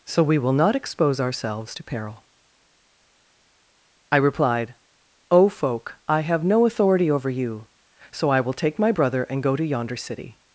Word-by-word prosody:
So 170 - +2
we 155 0 +3
will 130 -2 0
not 160 - +3
expose 155 - -1
ourselves 115 -4 -5
to - - -12
peril.' 110 -5 -9 1.9
I 145 - +4
replied, 125 -4 +1 0.6
'O 180 +3 +8
folk, 135 - -5
I 155 0 +2
have 165 +1 -1
no 220 +5 +4
authority 190 -7 +2
over 140 -2 0
you; 115 -4 -6 0.4
so 150 - -2
I 135 -1 +4
will 130 +1 -3
take 155 +3 -3
my 215 +1 +3
brother 130 - 0
and 135 +2 -5
go 135 -1 +1
to 160 - -2
yonder 125 -5 -4
city.' - - -10
140 Hz, 165 wpm, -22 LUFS, 125-165 Hz, 1.9 s, O